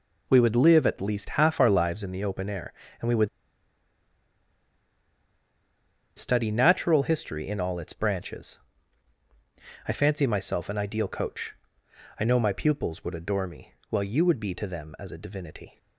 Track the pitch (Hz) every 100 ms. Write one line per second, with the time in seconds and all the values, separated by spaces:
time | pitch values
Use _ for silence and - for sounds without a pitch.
0 | _ _ _ 127 117 117 156 160 131 -
1 | 98 104 - - 156 - 123 95 87 98
2 | 95 92 101 95 98 98 - _ - -
3 | 120 117 104 _ _ _ _ _ _ _
4 | _ _ _ _ _ _ _ _ _ _
5 | _ _ _ _ _ _ _ _ _ _
6 | _ - - 123 113 110 139 - - 156
7 | 139 160 - 78 73 104 92 90 80 -
8 | 107 92 - - - - _ _ _ _
9 | _ _ _ _ _ _ - - - -
10 | 147 147 131 104 - 90 - 104 101 110
11 | 101 - 101 - - - _ _ _ -
12 | - - 110 123 113 95 151 147 92 80
13 | 87 85 87 98 92 71 - _ _ 104
14 | 101 120 180 127 104 90 98 85 76 78
15 | 95 82 92 98 85 - 82 _ _